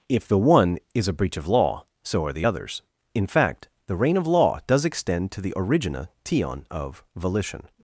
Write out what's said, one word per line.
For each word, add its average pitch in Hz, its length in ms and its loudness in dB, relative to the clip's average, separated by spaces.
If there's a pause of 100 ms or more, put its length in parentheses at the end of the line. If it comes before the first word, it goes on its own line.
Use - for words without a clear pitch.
If 123 180 0
the 104 100 4
one 101 400 6 (160)
is 104 140 0
a 98 60 -2
breach 92 240 -2
of 76 100 -8
law, 90 380 0 (180)
so 82 220 -2
are 73 80 -4
the 85 140 -2
others. - 380 -4 (320)
In. 101 120 0
fact, - 420 -2 (180)
the 92 100 -4
reign 147 200 2
of 170 100 0
law 165 400 4
does 139 180 2
extend 95 460 -2
to 98 100 -10
the 92 160 -6
origina 92 520 -2 (160)
tion 69 460 -4
of 71 320 -8 (120)
volition. 90 480 -4 (340)